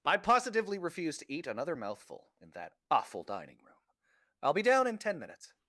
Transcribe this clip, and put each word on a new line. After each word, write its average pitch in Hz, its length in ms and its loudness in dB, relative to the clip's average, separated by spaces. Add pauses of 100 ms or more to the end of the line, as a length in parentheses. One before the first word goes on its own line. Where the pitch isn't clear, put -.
I 170 140 4
positively 220 600 2
refuse 170 400 -4
to - 120 -12
eat 151 140 -6
another 135 300 -4
mouthful - 680 -10
in 82 120 -20
that 85 260 -14 (120)
awful 107 320 2
dining 76 400 -10
room. - 140 -20 (680)
I'll 143 120 2
be 196 80 2
down 254 240 6
in 226 120 -2
ten 202 200 -4
minutes." - 360 -16 (140)